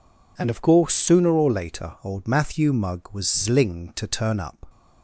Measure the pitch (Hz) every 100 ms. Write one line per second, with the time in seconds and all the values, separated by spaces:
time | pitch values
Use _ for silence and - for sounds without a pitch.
0 | _ _ _ - 127 113 - 165 165 -
1 | - 175 175 160 147 101 85 - 80 -
2 | 98 98 107 139 143 - 151 127 95 90
3 | - 101 92 - 98 127 113 85 85 -
4 | 107 - 110 104 80 _ - _ _ _